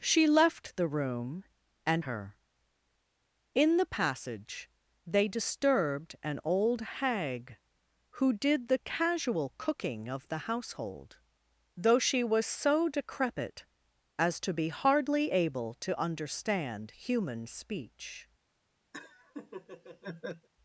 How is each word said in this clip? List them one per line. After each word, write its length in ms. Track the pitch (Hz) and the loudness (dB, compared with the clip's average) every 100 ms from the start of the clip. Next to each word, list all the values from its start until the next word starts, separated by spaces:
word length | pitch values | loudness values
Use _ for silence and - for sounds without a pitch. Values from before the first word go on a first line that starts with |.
She 220 | - 320 | 4 6
left 520 | 311 302 330 - - - | 8 8 6 4 -12 -2
the 100 | 170 | 0
room, 560 | 147 135 120 120 170 - _ _ _ | 2 0 -2 -4 -8 -12 _ _ _
and 180 | - 165 | 0 0
her; 360 | 143 113 101 - _ _ _ _ _ _ _ _ _ _ _ | 0 -6 -6 -14 _ _ _ _ _ _ _ _ _ _ _
in 220 | 254 311 339 | 2 4 4
the 100 | 370 | 2
passage 840 | - 160 131 - 110 107 - - _ _ _ - | 0 -2 -2 -8 -8 -10 -14 -16 _ _ _ 0
they 200 | 202 208 | 0 2
disturbed 880 | 226 - - 277 254 151 139 160 - | -2 -4 0 2 4 2 -2 -8 -8
an 160 | 151 143 | -4 -2
old 380 | 156 185 220 240 220 - | 0 2 2 0 -6 -4
hag 560 | 269 220 151 123 127 - _ _ _ _ _ - | -2 0 -2 -4 -8 -20 _ _ _ _ _ 0
who 140 | 262 | 2
did 320 | 214 277 294 240 | 2 2 0 2
the 100 | 269 | -2
casual 800 | - - 330 349 - 185 135 - | -2 -2 0 0 0 0 -2 -2
cooking 500 | - - 165 110 113 | -4 -2 -4 -4 -6
of 220 | 135 - | -6 -4
the 160 | 156 | -6
household, 720 | - 233 - - 110 85 69 - _ _ _ _ _ | -4 -6 -6 -8 -8 -8 -14 -20 _ _ _ _ _
though 240 | - 220 240 | 0 4 4
she 240 | - 262 | 4 0
was 220 | 240 220 | 2 0
so 440 | 220 - 285 302 330 | 0 0 2 2 2
decrepit 760 | - - - 254 - 113 - - _ _ _ _ - | -2 -6 -2 -2 -2 -6 -8 -20 _ _ _ _ 0
as 200 | 170 - | 0 0
to 120 | - | -4
be 160 | 165 160 | -2 -2
hardly 640 | 156 269 285 285 285 294 | 2 4 4 2 0 2
able 440 | 185 165 131 117 | 2 2 0 -6
to 220 | 117 - - | -6 -4 -2
understand 960 | 170 156 151 - - 202 135 104 110 | -2 -2 -6 -6 -2 -2 -2 -6 -10
human 560 | - - 247 170 117 113 | -12 -2 -2 0 -6 -8
speech. 840 | - - 202 117 _ - - - _ _ _ _ _ _ - - - _ 269 - 190 - 175 185 165 - 165 208 170 _ _ | -12 -8 -8 -8 _ -16 -16 -20 _ _ _ _ _ _ -18 -18 -20 _ -16 -14 -16 -16 -20 -18 -12 -12 -8 -10 -10 _ _